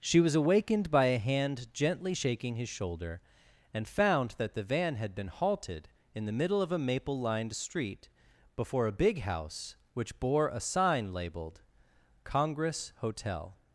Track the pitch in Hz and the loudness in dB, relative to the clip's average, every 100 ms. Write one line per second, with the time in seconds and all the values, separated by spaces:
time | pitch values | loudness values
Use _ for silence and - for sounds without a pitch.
0 | - 165 165 156 151 202 214 214 175 147 | 6 6 8 6 6 4 4 0 4 4
1 | 127 127 110 139 139 131 123 - 147 170 | 6 4 2 0 0 -4 -8 0 0 2
2 | 185 180 131 120 123 117 120 - 92 85 | -2 0 0 -2 -4 -4 -6 -4 -4 -4
3 | 87 82 _ _ - _ _ 110 110 - | -6 -8 _ _ -20 _ _ -6 -4 2
4 | 202 160 120 - 110 - 98 143 175 120 | 4 4 0 -4 -4 -4 -2 0 0 -2
5 | 107 92 98 - 185 196 - 82 - _ | -6 -6 -8 -2 0 0 -4 -10 -12 _
6 | _ 110 107 113 175 202 180 175 131 127 | _ -6 -2 0 2 2 0 0 0 -2
7 | - 135 117 110 110 113 - 180 110 92 | -2 -2 0 -2 -2 -6 -6 -4 -4 -6
8 | - _ - _ - - 117 131 113 101 | -16 _ -20 _ -12 -6 -2 0 0 2
9 | 185 185 98 82 78 - - - _ - | 2 2 -4 -4 -6 -12 -14 -18 _ -6
10 | 117 - 127 147 151 110 - 185 185 143 | -6 -4 0 2 2 -2 -4 0 2 2
11 | 101 90 87 85 80 - - _ _ _ | -2 -4 -6 -6 -10 -12 -20 _ _ _
12 | _ _ - 135 156 147 160 151 - - | _ _ -4 0 0 0 -2 -4 -10 -6
13 | 113 107 110 85 87 - _ | -6 -4 -6 -6 -8 -18 _